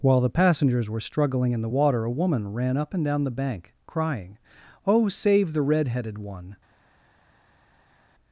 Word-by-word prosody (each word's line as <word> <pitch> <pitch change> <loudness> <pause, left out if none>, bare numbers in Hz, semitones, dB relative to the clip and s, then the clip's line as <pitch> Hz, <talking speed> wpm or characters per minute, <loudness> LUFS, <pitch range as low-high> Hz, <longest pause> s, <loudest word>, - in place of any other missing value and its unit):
While 130 -2 +5
the 125 -1 +1
passengers 140 - +3
were 110 +1 -4
struggling 130 0 0
in 120 -2 -2
the 115 - -4
water 130 -2 +2
a 115 - -2
woman 125 - -1
ran 130 +3 -1
up 150 +4 -4
and 180 -4 -1
down 145 -1 0
the 130 -3 -4
bank 115 -8 -5
crying, 130 - -4 0.5
"Oh, 215 +1 +4
save 200 -2 +3
the 155 -1 0
red 150 0 +1
headed 115 -3 -5
one. 100 -2 -12
130 Hz, 165 wpm, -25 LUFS, 115-155 Hz, 0.5 s, While